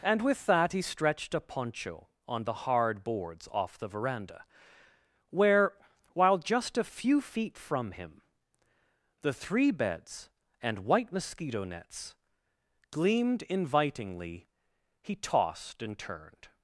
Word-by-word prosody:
And 215 +3 +4
with 275 0 +1
that 175 -4 +6
he 190 0 -1
stretched 155 -3 0
a 165 - 0
poncho 120 -3 -7 0.2
on 115 -2 -3
the 115 +1 -2
hard 115 -5 +1
boards 90 -8 -6
off - - -3
the 110 - -7
veranda, 105 -1 -5 0.8
where, 200 +1 +6 0.4
while 185 +3 +7
just 230 +9 0
a 230 - +4
few 280 +7 +2
feet 225 -6 -5
from 125 -9 -3
him 90 -5 -14 1.0
the 145 -2 0
three 260 - +3
beds - - -4 0.3
and 110 -4 -2
white 200 - +3
mosquito 155 - -4
nets 85 -2 -10 0.8
gleamed 225 - +3
invitingly, 130 - -1 0.6
he - - -6
tossed - - -1
and 105 -2 -7
turned. - - -12
150 Hz, 125 wpm, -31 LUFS, -, 1.0 s, while